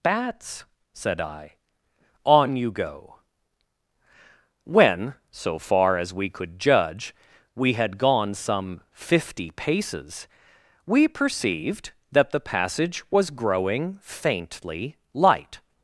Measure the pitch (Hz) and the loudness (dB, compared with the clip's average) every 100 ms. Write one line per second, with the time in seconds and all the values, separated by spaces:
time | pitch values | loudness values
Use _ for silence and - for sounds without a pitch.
0 | 170 214 247 - - - - _ _ - | 0 0 -4 -8 -14 -16 -18 _ _ -6
1 | 110 82 78 76 76 _ _ _ _ _ | -4 -4 -6 -8 -16 _ _ _ _ _
2 | _ _ - 151 135 131 120 104 82 71 | _ _ 6 6 6 0 -2 -2 -6 -8
3 | - - _ _ _ _ _ _ _ _ | -20 -20 _ _ _ _ _ _ _ _
4 | _ _ - _ _ _ - 196 143 90 | _ _ -20 _ _ _ 0 4 4 4
5 | 117 - _ - - 80 - 95 92 90 | -6 -10 _ -8 -6 -6 0 4 4 2
6 | 90 92 98 - 90 90 143 127 80 90 | -2 -6 -8 -8 -10 -2 4 4 4 -6
7 | - _ _ _ _ - 127 113 110 98 | -16 _ _ _ _ -2 0 0 -2 0
8 | 131 127 101 101 - 101 95 87 _ - | 2 2 0 -4 -4 -4 -4 -10 _ -20
9 | - 170 - - 85 - - 180 - 80 | 2 2 2 -10 -10 -6 -4 -2 -4 -10
10 | 71 - - _ _ _ _ _ - 247 | -12 -16 -18 _ _ _ _ _ 0 2
11 | 311 - 277 - 104 82 92 202 - _ | 2 2 -2 0 -2 -2 -6 -8 -12 _
12 | _ 143 143 147 - 95 92 - 170 - | _ 4 4 -2 -2 -2 -2 0 -2 -4
13 | - 202 180 135 113 92 92 117 175 196 | 0 0 0 -2 0 2 0 -2 -4 -8
14 | - - 156 95 82 - 87 80 123 - | -16 -4 -2 -2 -6 -12 -10 -8 -8 -12
15 | _ 127 185 113 - - _ _ | _ 2 4 4 -4 -20 _ _